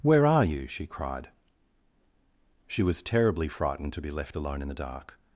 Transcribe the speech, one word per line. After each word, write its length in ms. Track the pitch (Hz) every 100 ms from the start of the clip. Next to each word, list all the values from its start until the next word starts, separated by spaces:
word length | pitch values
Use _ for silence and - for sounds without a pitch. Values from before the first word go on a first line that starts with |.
Where 220 | 147 156
are 200 | 147 160
you?" 220 | 95 71 67
she 200 | - 78
cried. 420 | - 69 67 62 _ _ _ _ _ _ _ _ _ _ _ _ _ _
She 140 | -
was 200 | 92 85
terribly 480 | - 117 113 82 78
frightened 420 | - 76 69 73
to 80 | 85
be 100 | 76
left 260 | 73 67 -
alone 260 | 71 71
in 60 | 69
the 80 |
dark. 420 | 69 67 65 - _ _